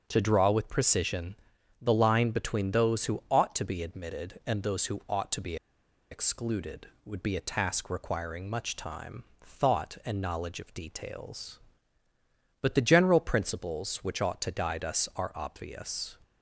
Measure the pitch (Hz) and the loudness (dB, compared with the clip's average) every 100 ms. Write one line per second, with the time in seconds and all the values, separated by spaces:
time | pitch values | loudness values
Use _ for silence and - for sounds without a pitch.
0 | _ 110 104 104 98 107 - - 127 98 | _ 0 4 6 6 4 0 0 2 2
1 | - 92 85 101 _ _ _ _ 120 110 | 0 -4 -6 -12 _ _ _ _ 2 6
2 | 110 113 120 110 - 107 98 113 113 113 | 6 6 4 0 -2 0 2 4 4 2
3 | - 107 _ 135 180 - 104 92 82 92 | -2 -4 _ 2 4 -2 -4 -4 -6 -6
4 | 85 76 90 - - 107 104 95 - 101 | -8 -6 -8 -8 -4 -2 0 -2 -2 -6
5 | - 101 - - 92 80 _ _ _ _ | -2 -4 -2 -6 -4 -8 _ _ _ _
6 | _ - - - 117 104 82 - - _ | _ -6 -6 -4 -2 -2 -4 -10 -16 _
7 | - 101 107 90 - - 92 - - 90 | -10 -4 -2 -2 -2 -2 0 -2 -4 -6
8 | - 85 85 85 98 117 - - - 78 | -4 -4 -4 -8 -4 -4 -4 -8 -8 -8
9 | 82 120 - _ - - 135 95 - - | -10 -14 -16 _ -20 2 4 4 -2 -10
10 | - 101 95 85 85 - - - 80 - | -4 -2 -2 -2 -4 -8 -10 -12 -12 -10
11 | - - - - - - - _ _ _ | -10 -10 -12 -12 -14 -16 -20 _ _ _
12 | _ _ _ _ _ _ 135 - 120 165 | _ _ _ _ _ _ 2 2 6 6
13 | 185 170 - 113 95 - 90 80 95 - | 8 4 4 0 0 -6 -4 -6 -6 -4
14 | - - 95 - - 90 85 82 82 - | -4 -2 -2 -2 -6 -4 -4 -2 -4 -4
15 | - - 92 - 76 - 82 - - - | -4 -4 -6 -4 -8 -8 -12 -10 -8 -8
16 | - - _ _ | -8 -12 _ _